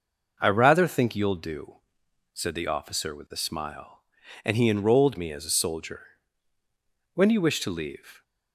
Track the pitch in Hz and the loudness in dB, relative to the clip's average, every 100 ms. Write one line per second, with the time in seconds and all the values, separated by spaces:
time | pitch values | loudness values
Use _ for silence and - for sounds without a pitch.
0 | _ _ _ _ 107 101 131 160 170 - | _ _ _ _ 2 6 6 6 2 2
1 | 120 101 101 90 82 73 - _ _ _ | 0 0 -2 -2 -6 -10 -12 _ _ _
2 | _ _ _ - 87 82 82 76 - - | _ _ _ -8 -6 -4 -4 -4 -6 -8
3 | 82 73 73 76 - 80 76 71 73 - | -8 -10 -14 -10 -8 -6 -8 -12 -20 -20
4 | _ _ - - - 110 117 104 104 127 | _ _ -20 -8 -4 2 2 2 4 4
5 | 139 107 85 73 80 - 90 80 - 82 | 4 0 -8 -10 -4 -2 -2 -6 -12 -16
6 | - _ _ _ _ _ _ _ _ _ | -18 _ _ _ _ _ _ _ _ _
7 | _ - 202 226 165 - - 82 76 - | _ 2 4 4 2 0 -6 -6 -8 -12
8 | - - _ _ _ | -20 -20 _ _ _